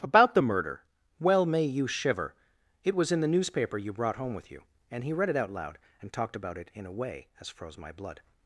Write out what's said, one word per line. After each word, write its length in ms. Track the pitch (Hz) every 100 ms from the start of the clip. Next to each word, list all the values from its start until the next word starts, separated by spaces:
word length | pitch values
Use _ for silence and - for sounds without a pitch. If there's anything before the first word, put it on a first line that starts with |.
"'About 300 | 139 214 247
the 80 | 202
murder! 440 | 127 95 78 69 _ _ _ _
Well 260 | 165 190 170
may 200 | 160 151
you 200 | 131 131
shiver! 480 | - 139 95 73 _ _ _ _ _ 185
It 100 | 196
was 160 | 160
in 80 | 170
the 80 | 156
newspaper 500 | 175 180 151 117 104
you 140 | 104
brought 240 | 101 117 107
home 180 | 127
with 160 | 98 -
you, 140 | - _ _ _
and 140 | 120
he 80 | 131
read 160 | 160 196
it 80 | 143
out 160 | 101
loud, 260 | 98 76 78 _ _
and 100 | 101
talked 240 | - 113 107
about 220 | 98 87
it 120 | 87
in 100 | 107
a 80 | 92
way 360 | 98 127 71 - _
as 80 | -
froze 300 | - 82 76
my 140 | 78
blood.' 280 | 85 98 78 _ _